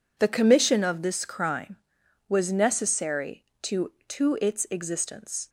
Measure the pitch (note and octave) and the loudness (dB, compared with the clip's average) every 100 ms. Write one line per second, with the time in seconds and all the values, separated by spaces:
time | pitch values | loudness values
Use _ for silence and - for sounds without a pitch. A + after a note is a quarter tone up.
0 | _ _ G#3+ A3 A3 C#4 - A#3 F#3 E3+ | _ _ 0 4 6 6 6 2 2 -2
1 | F3+ - - - E3 C#3+ - G3 _ _ | -4 -4 -8 -4 -2 -2 -8 -20 _ _
2 | _ _ _ G3 F3+ F#3+ A3 - G#3 - | _ _ _ 0 2 2 2 2 -2 -2
3 | D#3+ D3 C#3 - _ _ - F#3+ F3 _ | -2 -4 -6 -12 _ _ -4 -4 -4 _
4 | _ - C#4+ C#4+ G#3 - - F3+ E3+ E3+ | _ -2 -2 0 -2 -2 -6 -6 -6 -6
5 | - - - - - | -6 -8 -10 -10 -10